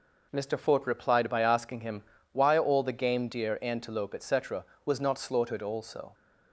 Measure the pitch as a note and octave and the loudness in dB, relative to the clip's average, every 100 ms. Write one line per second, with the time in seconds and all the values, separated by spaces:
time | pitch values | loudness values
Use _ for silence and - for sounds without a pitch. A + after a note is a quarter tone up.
0 | _ _ _ C#3 C3+ C#3 - C#3 C3 A#2 | _ _ _ -6 -2 -2 4 4 2 -2
1 | - A#2+ A2+ A#2 A2+ A#2 - A#2+ A2+ G#2 | 4 2 4 2 4 2 0 -10 -8 -8
2 | - _ _ B2+ C#3 D#3+ D3+ C#3 C3 A#2+ | -12 _ _ 2 4 4 4 2 0 -2
3 | B2+ B2 A#2+ A#2+ A2 G#2+ A#2+ A#2+ A#2 A2 | 0 0 -2 -2 -2 -2 -2 -4 -4 -4
4 | G2+ - - C3+ - G2 - _ - C3 | -4 -6 0 0 0 -8 -8 _ -4 0
5 | C#3 C3 - B2+ A#2 A2 G#2 A2 - - | 0 -2 -2 -2 0 -4 -6 -8 -10 -14
6 | - - _ _ _ | -14 -20 _ _ _